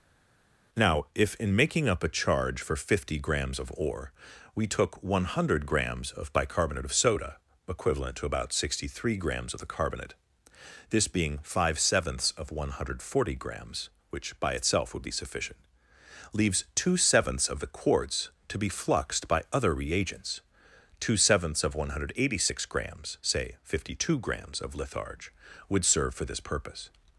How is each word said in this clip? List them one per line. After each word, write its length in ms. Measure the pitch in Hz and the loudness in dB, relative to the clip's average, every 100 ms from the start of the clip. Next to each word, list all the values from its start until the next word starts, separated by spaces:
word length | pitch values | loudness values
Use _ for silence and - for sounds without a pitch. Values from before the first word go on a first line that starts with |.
| _ _ _ _ _ _ _ - | _ _ _ _ _ _ _ 4
Now, 280 | 104 78 - | 4 4 0
if 220 | - 104 - | 2 2 2
in 200 | 107 98 | 2 4
making 340 | 156 170 139 | 4 4 2
up 120 | 90 | 2
a 60 | - | 0
charge 540 | - - 73 65 65 | 0 2 2 2 -4
for 160 | - 76 | -4 -4
fifty 400 | - 101 - 76 | 2 0 2 -4
grams 420 | 71 73 65 69 | 0 0 -2 -4
of 100 | 67 - | -8 -4
ore, 360 | 76 57 65 _ - - - - | -2 -4 -10 _ -20 -20 -8 -4
we 100 | 110 | 0
took 360 | - 95 - | 2 2 0
one 220 | 92 98 90 | 0 2 2
hundred 400 | - 165 80 73 | 0 2 2 2
grams 460 | 78 60 60 65 | 0 0 -4 -6
of 200 | - - | -8 -2
bicarbonate 540 | 71 67 - 80 67 65 | 0 0 0 0 -2 -2
of 80 | |
soda 440 | - 127 107 - - _ _ - | 2 4 2 -4 -14 _ _ -10
(equivalent 480 | - - 69 65 62 | -2 0 0 -2 -4
to 80 | 71 | -2
about 280 | 67 58 | -2 -2
sixty 320 | - - - 71 | -2 -2 -4 -6
three 320 | - 120 101 | -4 -2 0
grams 360 | 82 62 60 | -2 -2 -6
of 60 | - | -10
the 60 | - | -8
carbonate), 480 | - 71 - - - _ _ _ - - - - | -2 -2 -2 -10 -16 _ _ _ -20 -20 -20 0
this 200 | 110 - | 0 2
being 320 | 92 78 73 | 0 0 -2
five 360 | - - 85 82 | -4 2 2 2
sevenths 540 | - 98 80 64 - | 2 2 0 -2 -2
of 200 | - 73 | -2 -6
one 180 | 76 71 | -4 -4
hundred 320 | - - 65 | -4 -6 -6
forty 320 | - 139 123 | -2 0 0
grams 560 | 64 57 55 57 - - _ _ | -2 -8 -10 -10 -10 -12 _ _
(which 280 | - - - | -8 -8 -2
by 140 | 73 | -2
itself 400 | 64 - 92 - | 0 2 2 0
would 80 | - | -6
be 100 | - | -6
sufficient), 480 | - - - - - _ _ _ - - - - | -8 -6 -8 -8 -10 _ _ _ -20 -20 -20 -6
leaves 320 | 104 107 92 - | 2 4 2 -2
two 220 | - 180 180 | 0 2 4
sevenths 540 | - 120 85 64 - | 6 6 4 -2 -2
of 100 | 71 | -2
the 60 | - | -8
quartz 640 | - - 90 - - - _ - | -2 2 2 2 -6 -6 _ -10
to 100 | 104 | -4
be 120 | 101 | -4
fluxed 580 | - - 104 67 - - | -2 0 0 0 -6 0
by 160 | 80 - | 0 2
other 220 | 139 107 | 2 2
reagents: 680 | 69 71 92 95 - - - _ _ - - _ - | 2 0 0 0 -4 -10 -10 _ _ -20 -20 _ -6
two 180 | - 107 | 0 4
sevenths 460 | - 101 82 76 | 6 6 4 0
of 120 | 73 76 | 0 -2
one 140 | 71 | -4
hundred 240 | 73 71 - | -4 -4 -2
eighty 340 | 135 101 - | -2 2 0
six 180 | - - | -2 -4
grams 520 | - - - 76 - | -4 -6 -10 -14 -4
(say 340 | - 78 60 - | -2 0 -2 -10
fifty 360 | - 78 - - | -4 -4 -4 -6
two 220 | - 151 | 0 0
grams) 420 | 85 60 - - | 0 -4 -6 -8
of 140 | 67 71 | -8 -6
litharge 580 | 67 - 50 - - _ - - - | -6 -6 -8 -12 -16 _ -20 -20 0
would 180 | 98 - | 2 4
serve 280 | 80 65 | 4 2
for 120 | - 62 | -2 -6
this 140 | - | -6
purpose. 520 | - 71 - - - _ _ | -4 -4 -4 -14 -16 _ _